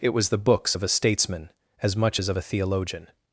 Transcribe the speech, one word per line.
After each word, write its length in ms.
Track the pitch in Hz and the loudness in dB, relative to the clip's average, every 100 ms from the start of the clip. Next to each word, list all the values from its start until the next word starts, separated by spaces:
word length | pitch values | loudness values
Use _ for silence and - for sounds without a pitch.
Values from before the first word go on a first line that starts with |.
It 80 | 185 | 2
was 200 | 120 104 | 0 0
the 100 | 104 | 0
books 360 | 104 107 - | 4 2 2
of 120 | 92 | -2
a 40 | 92 | -2
statesman 600 | - 117 104 - 87 78 _ _ _ | 2 2 2 -2 -4 -10 _ _ _
as 140 | 107 98 | -2 2
much 240 | 110 - | 0 0
as 100 | 98 | -2
of 100 | 95 | -4
a 60 | |
theologian. 640 | - 101 95 95 92 85 82 _ _ | -2 -2 0 -2 -4 -8 -14 _ _